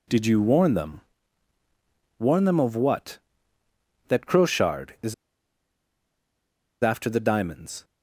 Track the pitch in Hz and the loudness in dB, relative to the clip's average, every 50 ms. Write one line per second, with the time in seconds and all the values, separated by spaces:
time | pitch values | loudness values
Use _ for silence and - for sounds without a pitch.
0 | _ _ 120 113 107 113 113 107 104 110 131 165 185 165 117 85 76 78 76 - | _ _ -2 0 2 2 2 2 4 2 4 4 4 2 0 -2 -4 -6 -12 -18
1 | _ _ _ _ _ _ _ _ _ _ _ _ _ _ _ _ _ _ _ _ | _ _ _ _ _ _ _ _ _ _ _ _ _ _ _ _ _ _ _ _
2 | _ _ _ _ 113 127 156 190 196 190 180 160 135 117 110 113 127 139 113 - | _ _ _ _ 0 2 2 2 2 2 2 2 0 0 0 0 0 0 0 -2
3 | _ - - - _ _ _ _ _ _ _ _ _ _ _ _ _ _ _ _ | _ -16 -20 -20 _ _ _ _ _ _ _ _ _ _ _ _ _ _ _ _
4 | _ _ 127 120 - - - 180 180 160 - - 95 85 76 67 67 - - _ | _ _ -2 -2 0 2 2 2 2 2 0 -2 -2 -2 -2 -6 -12 -16 -16 _
5 | - 110 110 _ _ _ _ _ _ _ _ _ _ _ _ _ _ _ _ _ | -10 -10 -10 _ _ _ _ _ _ _ _ _ _ _ _ _ _ _ _ _
6 | _ _ _ _ _ _ _ _ _ _ _ _ _ _ _ _ 120 110 110 - | _ _ _ _ _ _ _ _ _ _ _ _ _ _ _ _ -2 -2 -2 -2
7 | - 120 110 117 110 113 107 107 95 85 76 65 - - - - _ _ _ _ | -4 -4 -4 0 0 0 0 0 -2 -4 -8 -14 -16 -16 -16 -18 _ _ _ _